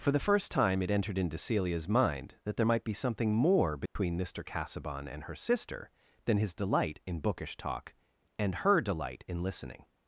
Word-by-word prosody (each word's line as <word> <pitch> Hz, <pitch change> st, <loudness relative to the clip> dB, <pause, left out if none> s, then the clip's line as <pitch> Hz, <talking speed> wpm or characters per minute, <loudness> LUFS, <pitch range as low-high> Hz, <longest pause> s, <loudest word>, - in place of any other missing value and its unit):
For 140 Hz, -, +3 dB
the 145 Hz, +5 st, +1 dB
first 205 Hz, -1 st, +4 dB
time 95 Hz, 0 st, +3 dB
it 90 Hz, -, -2 dB
entered 100 Hz, -1 st, +1 dB
into 85 Hz, -4 st, -1 dB
Celia's 90 Hz, -4 st, 0 dB
mind 100 Hz, -, +2 dB
that 105 Hz, -, -4 dB
there 115 Hz, -, +3 dB
might 115 Hz, +1 st, +3 dB
be 110 Hz, -, -2 dB
something 115 Hz, -1 st, +1 dB
more 120 Hz, -, +4 dB
between 85 Hz, +4 st, -3 dB
Mister 90 Hz, -1 st, -4 dB
Casaubon 70 Hz, -1 st, -5 dB
and 75 Hz, +2 st, -10 dB
her -, -, -8 dB
sister 240 Hz, 0 st, -1 dB, 0.3 s
than 110 Hz, -, +3 dB
his 100 Hz, -4 st, +1 dB
delight 75 Hz, -, 0 dB
in 90 Hz, -3 st, -4 dB
bookish -, -, -3 dB
talk -, -, -6 dB, 0.4 s
and 100 Hz, -3 st, 0 dB
her 200 Hz, +1 st, +6 dB
delight 85 Hz, -, -4 dB
in 85 Hz, -1 st, -4 dB
listening. 95 Hz, +1 st, -5 dB
95 Hz, 190 wpm, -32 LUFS, 85-115 Hz, 0.4 s, her